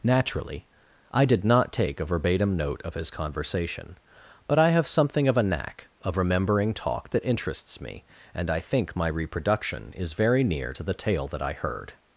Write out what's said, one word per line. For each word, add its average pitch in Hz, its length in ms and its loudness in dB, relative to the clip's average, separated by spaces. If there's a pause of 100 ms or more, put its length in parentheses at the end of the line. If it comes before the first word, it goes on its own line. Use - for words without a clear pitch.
Naturally, 117 640 -2 (440)
I 135 140 4
did 110 180 4
not 120 280 4
take 76 280 0
a 80 60 -2
verbatim 90 500 2
note 73 280 -2
of 85 100 -6
his 80 160 -6
conversation, 85 880 -6 (500)
but 147 100 4
I 160 120 6
have 165 180 4
something 143 400 2
of 123 80 2
a 120 60 4
knack - 460 -2 (140)
of 92 160 -2
remembering 95 560 2
talk - 360 -4
that - 140 0
interests - 580 -4
me, 53 220 -12 (300)
and 85 160 -2
I 82 100 0
think 110 360 -2
my 85 120 2
reproduction 80 880 -2
is 87 180 -4
very 123 300 4
near 69 280 0
to - 120 -8
the 87 100 -2
tale 78 340 -2
that 71 140 -6
I 69 120 -4
heard. 52 400 -8 (240)